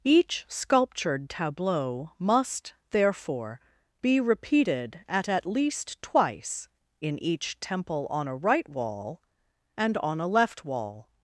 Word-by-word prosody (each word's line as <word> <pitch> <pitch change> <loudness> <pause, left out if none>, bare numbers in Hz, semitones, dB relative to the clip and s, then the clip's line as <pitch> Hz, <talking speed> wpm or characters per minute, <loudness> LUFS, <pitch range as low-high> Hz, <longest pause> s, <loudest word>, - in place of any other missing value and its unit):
Each 320 +5 +5
sculptured 250 - +1
tableau 150 -4 -3
must, 225 +8 +1 0.2
therefore, 155 - 0 0.4
be 260 +1 +5
repeated 230 - +2
at 195 +1 0
at 185 -2 +1
least 290 - -1
twice - - +1 0.3
in 150 -1 -3
each 165 0 -2
temple 175 -6 -4
on 150 -1 -2
a 130 - -5
right 265 - +2
wall 115 - -7 0.5
and 220 0 +1
on 155 -2 -2
a 170 - -1
left 230 -1 +3
wall. 110 - -7
175 Hz, 125 wpm, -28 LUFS, 140-230 Hz, 0.5 s, Each